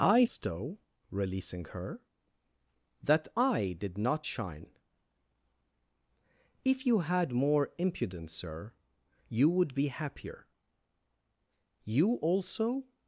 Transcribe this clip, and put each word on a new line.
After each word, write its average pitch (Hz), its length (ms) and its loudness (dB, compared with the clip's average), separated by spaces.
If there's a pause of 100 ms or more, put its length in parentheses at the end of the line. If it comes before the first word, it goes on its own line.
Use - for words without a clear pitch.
"I 233 220 6
Stow, 104 540 -4 (320)
releasing 92 540 -2
her, 120 360 -8 (960)
"that 156 360 2
I 147 380 2
did 92 260 -6
not 131 260 0
shine." 85 480 -6 (1900)
"If 262 240 0
you 226 140 4
had 165 320 0
more 143 460 4
impudence, 98 540 -2
sir, 85 420 -6 (540)
you 120 200 4
would 175 260 0
be 139 140 0
happier." - 580 -8 (1400)
"You 160 400 2
also?" 220 600 -2 (240)